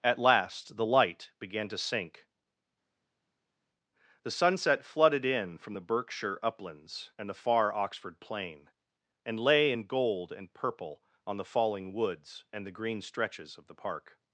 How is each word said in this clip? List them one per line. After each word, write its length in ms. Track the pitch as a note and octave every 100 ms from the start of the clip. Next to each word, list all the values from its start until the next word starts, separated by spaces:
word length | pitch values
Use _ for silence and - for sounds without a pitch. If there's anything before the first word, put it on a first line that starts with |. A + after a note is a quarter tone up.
At 140 | B2 A#2+
last 600 | B2 A#2 F#2 - - G#2
the 80 |
light 460 | A2+ C3 G2+ E2 - _
began 300 | G2+ G#2 G#2+
to 80 | G#2
sink. 500 | - A#2 E2 - _ _ _ _ _ _ _ _ _ _ _ _ _ _ _ _ _ _ _ _
The 80 | -
sunset 540 | - F3 F#3 E3 C#3
flooded 400 | - D#3 D#3 C#3+
in 340 | C3 C3 F#2 E2
from 160 | -
the 80 | G2
Berkshire 580 | F2 A2+ B2 - G#2 F#2+
uplands 680 | A2+ - F#2 D2+ D#2 - - -
and 120 | G2+
the 60 |
far 380 | F#2+ B2 A#2 G#2
Oxford 460 | G#2 G2 - F#2 E2
plain, 500 | - G#2+ F#2 D2+ D2 _ _ _ _ _
and 140 | A#2 A2+
lay 340 | B2+ D3+ D3
in 140 | A#2
gold 460 | G#2 C3 B2 F#2+ F2
and 220 | - F#2+
purple 480 | - B2+ - E2 C#2+ _ _
on 120 | - G2+
the 80 |
falling 480 | F#2 B2 A2 G2+ F#2
woods 500 | G2+ G#2+ D#2+ D2+ - _
and 140 | G#2 G2
the 60 |
green 300 | F#2 A2+ A2
stretches 540 | - - A2 - D#2 -
of 120 | C#2+
the 60 |
park. 460 | D#2+ G2+ D#2 - _ _